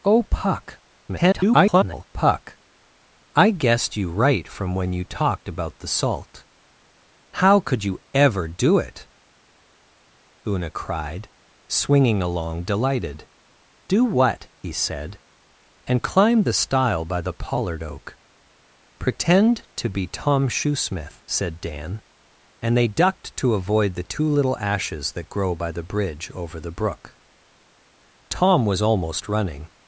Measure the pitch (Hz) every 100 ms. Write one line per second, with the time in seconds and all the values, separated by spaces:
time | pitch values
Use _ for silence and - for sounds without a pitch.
0 | 196 226 247 - 196 - - - _ _
1 | - 90 175 196 202 233 196 185 139 64
2 | - - 147 - - - _ _ _ _
3 | _ _ _ - 196 185 123 120 - 107
4 | 90 87 131 107 - - 92 92 92 90
5 | 90 - 151 95 - 87 82 - 101 -
6 | 135 82 - - _ _ _ _ _ _
7 | _ _ _ - 185 202 - 120 98 92
8 | _ 135 139 98 82 85 135 185 - -
9 | - _ _ _ _ _ _ _ _ _
10 | _ _ _ _ 110 95 82 - - 82
11 | 76 87 - _ _ _ _ - - 143
12 | 127 104 90 87 82 82 87 104 131 135
13 | 87 73 - _ _ _ _ _ - 202
14 | 247 139 127 - - _ 92 - - 73
15 | 76 - _ _ _ _ _ _ - 123
16 | - 185 214 233 143 - - 135 127 85
17 | 82 90 85 - - 135 98 80 78 71
18 | - - _ _ _ _ _ _ _ _
19 | - - - 180 220 233 - - 113 95
20 | 92 - - 139 135 - 147 143 - 90
21 | 76 - - - 92 82 85 73 78 107
22 | _ _ _ _ _ _ 113 120 120 104
23 | 180 - - - 127 104 90 107 104 90
24 | 90 - 156 147 131 131 104 101 - 78
25 | - - 85 101 95 82 85 85 85 104
26 | 95 78 - 92 82 82 82 78 104 -
27 | - _ _ _ _ _ _ _ _ _
28 | _ _ _ - 190 170 107 92 107 107
29 | 82 - - 107 95 73 78 _